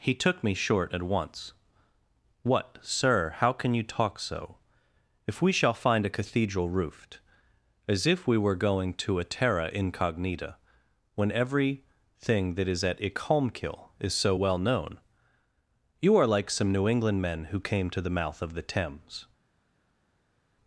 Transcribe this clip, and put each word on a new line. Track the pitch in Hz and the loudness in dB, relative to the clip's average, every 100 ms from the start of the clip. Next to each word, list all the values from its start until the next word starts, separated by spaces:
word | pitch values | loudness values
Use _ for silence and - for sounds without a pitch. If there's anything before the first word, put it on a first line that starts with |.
He | - | -2
took | 127 185 180 | 0 0 2
me | 110 | -2
short | 92 - 104 85 | -2 2 2 2
at | 90 | -2
once. | 90 95 76 - - - _ _ _ _ _ _ _ _ | 0 -2 -2 -10 -16 -18 _ _ _ _ _ _ _ _
'What, | 120 127 - - | 0 0 0 -16
sir? | - - 135 110 80 - | -8 0 2 2 0 0
How | 120 | 0
can | 123 127 | 0 0
you | 120 | 0
talk | 110 - 107 - | -2 -2 -2 -2
so? | - 80 - - _ _ _ _ _ _ - | -8 -8 -10 -18 _ _ _ _ _ _ -8
If | - | 0
we | 180 | 2
shall | 185 131 | 4 2
FIND | 110 127 113 101 | 2 2 2 2
a | - | -2
cathedral | 98 120 107 98 87 | -2 0 0 0 0
roofed! | 92 78 - - - _ _ _ _ _ _ - | 0 -2 -6 -20 -20 _ _ _ _ _ _ -2
As | 101 147 | 0 2
if | 180 | 0
we | - | 2
were | 113 101 | 2 2
going | 90 104 98 92 | 2 2 2 0
to | - - 90 | -4 -2 -2
a | |
terra | 87 - 127 90 80 | -2 -2 0 0 -2
incognita; | 101 95 - 87 80 92 87 76 - _ _ _ _ _ | -2 -4 0 -2 -2 -4 -4 -8 -12 _ _ _ _ _
when | - 104 | -2 0
every | 104 127 139 135 139 _ _ _ _ | 0 0 2 0 -2 _ _ _ _
thing | - 107 92 | 0 2 2
that | 90 92 | 0 0
is | 87 | 0
at | 92 87 | -2 -2
Icolmkill | 101 - - 151 127 - 76 - - _ | -4 -6 0 2 2 -2 -8 -10 -16 _
is | 98 | -4
so | - 104 | 0 0
well | 92 95 90 | 2 2 2
known. | 98 120 78 - _ _ _ _ _ _ _ _ _ _ | 0 -2 -4 -14 _ _ _ _ _ _ _ _ _ _
You | 180 | 4
are | 214 123 | 4 4
like | 104 101 | 2 0
some | - 101 | -2 2
New | 98 101 | 2 2
England | 120 110 98 | 2 2 0
men | 90 80 80 | -2 -4 -4
who | 98 | -6
came | - 101 90 | -2 -2 -2
to | 95 | -4
the | 87 90 | -2 -2
mouth | 80 - | -2 -6
of | 82 | -8
the | 82 | -8
Thames. | - 104 82 71 - - - _ _ _ _ _ _ _ _ _ _ _ _ _ | -6 -4 -4 -8 -18 -20 -20 _ _ _ _ _ _ _ _ _ _ _ _ _